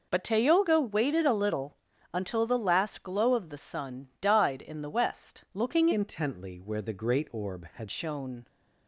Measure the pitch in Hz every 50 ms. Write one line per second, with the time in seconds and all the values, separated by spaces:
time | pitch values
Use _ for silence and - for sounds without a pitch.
0 | _ _ - 180 - - 226 220 233 277 330 381 392 - 320 320 277 214 190 208
1 | 240 285 285 330 311 294 226 202 202 208 175 139 135 147 _ _ _ _ _ _
2 | _ _ - 180 185 - - 220 226 220 247 247 220 190 175 185 202 208 - -
3 | _ 185 185 202 220 254 254 233 185 156 147 143 - - - 160 139 131 127 127
4 | 143 _ _ _ - 196 214 220 190 147 135 127 - - 156 151 147 147 165 233
5 | 240 - - - - - - - - _ _ 190 226 262 - 330 330 330 277 208
6 | 202 202 - - 160 139 110 90 92 95 90 90 92 101 107 107 104 110 104 95
7 | 110 117 123 139 156 - - 113 104 98 92 90 85 - - - 110 101 - -
8 | - 160 151 143 135 131 127 120 117 _ _ _ _ _ _ _ _